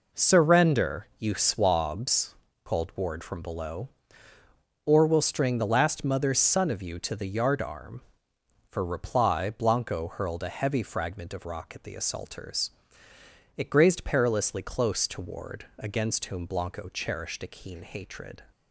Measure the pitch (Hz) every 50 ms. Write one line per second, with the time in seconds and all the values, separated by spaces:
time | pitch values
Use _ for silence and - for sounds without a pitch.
0 | _ _ _ - - - 190 180 156 156 170 175 175 165 147 117 90 71 71 -
1 | - _ _ _ 110 107 98 - - - - - 104 92 87 82 80 76 80 98
2 | 123 - - - - - _ - _ _ _ _ _ - - 82 82 82 - -
3 | 95 87 78 82 - - 101 87 80 85 82 82 80 78 80 90 120 139 _ _
4 | _ _ - - - - - - _ _ _ _ _ _ _ _ _ 151 151 156
5 | 160 156 160 156 - - - - 139 127 123 117 113 104 113 123 147 151 - -
6 | - 139 135 135 143 135 131 - - - - 190 190 165 113 92 98 85 82 85
7 | - - 113 104 101 95 98 110 117 135 143 - - - 78 71 62 - 113 131
8 | - _ _ _ _ _ _ _ _ _ _ _ _ _ - 107 92 85 87 -
9 | - - - 127 117 101 85 78 92 104 113 - 113 110 117 123 117 - 98 82
10 | 82 85 - - 101 87 82 87 90 87 - - 139 139 143 127 104 - - 98
11 | 85 87 95 - 87 92 - 92 - 85 85 80 - _ - - _ - 98 -
12 | - - - - - - - - - - - - - - _ _ _ _ _ -
13 | - - - - - - - - _ _ _ - 135 - - 143 160 185 175 -
14 | - - - 135 120 120 110 104 - - - 98 95 - - - 123 110 - -
15 | - - - - 90 90 90 82 85 - - 107 - - _ - - 107 98 113
16 | 110 113 110 - - - 98 90 87 - 92 90 87 87 - - - 90 - -
17 | - - 92 78 85 - - - - - - - - 98 90 85 87 - - 104
18 | 92 - - - - 95 - - - _ _ _ _ _